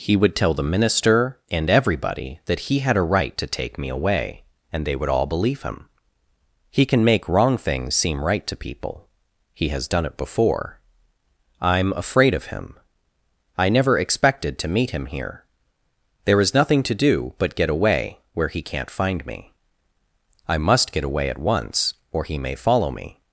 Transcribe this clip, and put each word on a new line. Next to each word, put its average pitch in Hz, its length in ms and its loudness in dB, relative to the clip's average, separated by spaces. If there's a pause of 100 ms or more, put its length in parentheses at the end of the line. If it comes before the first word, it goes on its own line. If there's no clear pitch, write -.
He 104 160 2
would 95 180 4
tell 82 200 2
the 73 180 -2
minister 113 640 2 (140)
and 80 180 -2
everybody 92 800 0
that - 240 -4
he 139 80 0
had 131 180 0
a 92 60 2
right 82 360 0
to - 100 -6
take - 300 -6
me 69 120 -6
away, 67 560 -2 (260)
and 78 140 -4
they 71 100 -2
would 69 140 -4
all 67 180 2
believe 95 360 -2
him. - 240 -10 (840)
He 135 140 4
can 127 180 4
make 113 240 4
wrong 110 300 4
things 65 400 -4
seem 73 280 -2
right 95 220 -2
to - 80 -6
people. - 520 -10 (460)
He 78 220 -2
has 65 140 -6
done 85 160 0
it - 120 -6
before. - 640 -2 (800)
I'm 92 340 2
afraid 131 380 2
of - 140 -4
him. - 280 -10 (840)
I 95 120 2
never 127 300 4
expected 82 600 0
to 80 160 -4
meet 123 160 0
him 69 160 -6
here. 65 360 -10 (840)
There 101 120 6
is 101 160 2
nothing 139 300 4
to 113 100 -2
do 98 420 0
but 90 200 -2
get 82 120 2
away 78 500 0 (160)
where 82 140 0
he 78 140 -6
can't 67 280 -8
find 95 360 -2
me. - 240 -14 (960)
I 82 120 0
must 98 340 2
get 73 100 -2
away 69 260 -2
at 64 100 -6
once, 82 560 -2 (180)
or 80 100 -2
he 76 160 -6
may 65 160 -6
follow 110 360 2
me. 50 280 -12 (140)